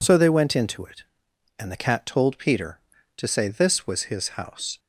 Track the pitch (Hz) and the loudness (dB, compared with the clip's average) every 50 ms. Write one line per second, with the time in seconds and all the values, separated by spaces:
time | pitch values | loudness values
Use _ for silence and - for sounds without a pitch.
0 | - - 185 165 170 165 156 156 151 143 - 135 113 101 - - 92 - - - | 6 6 6 6 6 4 4 4 2 2 0 0 -2 -2 -6 -10 -14 -16 -18 -20
1 | - _ _ _ _ _ _ _ _ _ _ - 110 92 90 - - 123 120 113 | -20 _ _ _ _ _ _ _ _ _ _ -14 -12 -12 -10 -4 0 0 0 0
2 | _ - - 139 131 135 131 _ - 160 127 101 87 78 - _ _ _ _ _ | _ -2 0 2 2 2 0 _ 0 0 0 0 -2 -10 -14 _ _ _ _ _
3 | _ _ _ - - 113 - 131 107 101 104 - 175 185 - - - - 95 - | _ _ _ -8 -6 -4 -2 -2 -2 -2 0 0 2 2 2 -2 -2 -6 -6 -6
4 | - - 110 95 - - - - 90 - - - - - - - _ | -6 -6 -6 -6 -6 -8 -8 -10 -12 -12 -12 -12 -10 -10 -12 -12 _